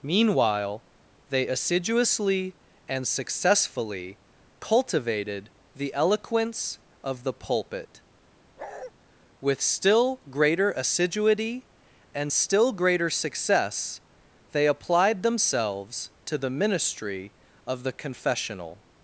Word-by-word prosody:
Meanwhile 115 - +1 0.4
they 130 -1 +1
assiduously 190 - +1 0.3
and 130 -1 -3
successfully 95 -3 0 0.4
cultivated 115 - -1 0.2
the 140 0 -6
eloquence 220 +8 0 0.2
of 135 -2 -6
the 130 -1 -2
pulpit. - - -6 1.4
With 135 -1 -1
still 240 +6 +3
greater 155 +8 +3
assiduity 215 - +1 0.4
and 145 0 -3
still 215 - +4
greater 180 -3 +2
success - - 0 0.5
they 145 0 +3
applied 180 +7 +2
themselves 120 - 0 0.2
to 155 - -2
the 135 -2 -4
ministry 110 - -1 0.3
of 130 -1 -5
the 130 - -2
confessional. 110 - -5
150 Hz, 90 wpm, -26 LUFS, 125-210 Hz, 1.4 s, still